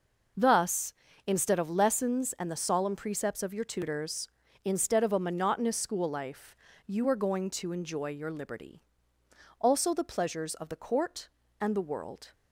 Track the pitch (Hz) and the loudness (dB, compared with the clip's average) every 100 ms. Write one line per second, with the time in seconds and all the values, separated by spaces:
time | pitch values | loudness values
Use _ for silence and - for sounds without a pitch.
0 | _ _ _ - 254 202 175 - - _ | _ _ _ 2 6 6 6 -2 -4 _
1 | _ - - 190 - 180 160 175 208 - | _ -10 0 0 4 2 2 4 4 4
2 | 247 247 254 - 175 160 - 185 196 196 | 0 0 -2 -4 -6 -4 0 2 2 -2
3 | 214 202 208 - 190 202 226 - 156 147 | -4 -2 -2 -2 -6 -6 -6 -4 -2 -4
4 | 156 - - _ _ _ 196 190 - 220 | -4 -6 -8 _ _ _ -2 0 2 4
5 | 226 196 180 175 190 - 233 220 - 202 | 4 2 0 0 0 2 0 -2 -4 -2
6 | 170 143 135 147 - - - - - 196 | -2 -2 -6 -10 -20 -20 -20 -20 -6 -2
7 | 254 247 196 190 190 - 180 175 160 160 | 0 2 0 0 -2 -4 -4 -4 -4 -4
8 | 143 147 156 156 139 117 - - _ _ | -4 -6 -6 -6 -8 -10 -12 -20 _ _
9 | _ _ _ - - - 240 277 349 330 | _ _ _ -20 -20 0 4 4 2 0
10 | - - 175 160 160 - 160 160 - 247 | -2 -2 -2 -2 -6 -8 -10 -10 -2 0
11 | 330 - - _ _ _ 214 202 160 127 | 0 -6 -16 _ _ _ 0 0 -2 -6
12 | 82 - - _ _ | -6 -12 -18 _ _